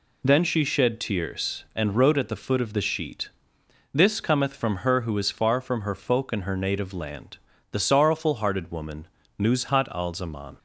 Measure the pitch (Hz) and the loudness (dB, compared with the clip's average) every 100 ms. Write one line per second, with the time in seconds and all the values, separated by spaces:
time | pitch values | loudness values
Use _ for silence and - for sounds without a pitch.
0 | _ _ 131 147 175 160 143 - 123 110 | _ _ 4 4 4 0 0 2 2 0
1 | - 95 82 - - - - - 110 104 | -2 -2 -2 -6 -8 -8 -10 -2 0 4
2 | 135 147 117 107 - 131 113 104 - - | 4 4 -2 -6 0 0 0 -2 -2 -4
3 | 76 - - _ _ _ _ _ _ 139 | -8 -10 -14 _ _ _ _ _ _ 2
4 | 202 214 - 147 139 - 113 95 131 127 | 2 2 0 2 2 0 -2 0 2 2
5 | 113 104 98 - 113 127 - 120 101 95 | 0 -2 -2 0 0 0 -2 -4 -2 -6
6 | - 127 131 110 90 95 95 98 95 95 | 0 -2 0 -4 -2 -2 0 -2 -4 -6
7 | 76 71 52 - _ _ _ 104 - 139 | -8 -10 -14 -20 _ _ _ -4 2 4
8 | 156 160 160 120 104 95 82 82 78 76 | 4 4 0 0 0 0 -4 -8 -6 -10
9 | 82 _ _ - 104 123 - 135 131 87 | -12 _ _ -2 0 0 2 0 0 -4
10 | 90 82 87 73 71 73 | -4 -4 -8 -8 -12 -16